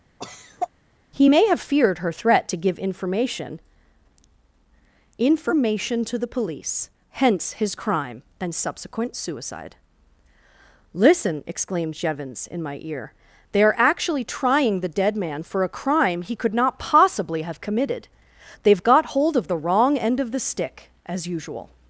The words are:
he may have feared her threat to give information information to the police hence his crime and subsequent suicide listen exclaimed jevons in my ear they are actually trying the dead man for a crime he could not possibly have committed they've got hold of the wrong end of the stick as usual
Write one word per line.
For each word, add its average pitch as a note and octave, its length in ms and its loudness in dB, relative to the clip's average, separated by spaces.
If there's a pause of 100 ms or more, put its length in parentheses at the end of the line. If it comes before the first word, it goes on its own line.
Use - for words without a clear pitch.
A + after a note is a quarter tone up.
(1120)
he C4+ 160 8
may D4+ 200 8
have F4+ 120 2
feared A3+ 400 2
her E3+ 140 -4
threat - 340 2
to F3+ 100 -4
give E3+ 220 -2
information F#3+ 800 -4 (1600)
information A#3 880 0
to B3 120 -6
the A#3 100 -4
police G3 600 -6 (240)
hence A#3 400 0
his G3+ 240 -4
crime C#3 480 -4 (160)
and F3 160 -6
subsequent - 640 -6
suicide B2 580 -10 (1160)
listen F#3+ 520 2
exclaimed E3 500 -6
jevons C#3+ 520 -6
in E3+ 160 -8
my C#3+ 180 -8
ear C#3+ 300 -10 (400)
they G3+ 100 2
are G#3+ 160 4
actually C#4 460 0
trying B3 560 0
the F3+ 80 -4
dead G3 300 0
man D#3+ 260 -4
for F#3+ 220 -2
a F#3+ 100 -8
crime G#3+ 460 0
he A3 160 -8
could G#3 160 -2
not A#3+ 260 0
possibly G3 600 2
have D#3+ 180 -8
committed G#3 480 -4 (560)
they've G3+ 200 6
got C#4+ 240 6
hold C#4+ 280 2
of F3 140 0
the F3+ 80 -2
wrong G3+ 400 2
end A#3 240 0
of A#3+ 100 -4
the B3+ 80 -4
stick - 520 -8 (160)
as F3 200 -6
usual D3+ 440 -8 (200)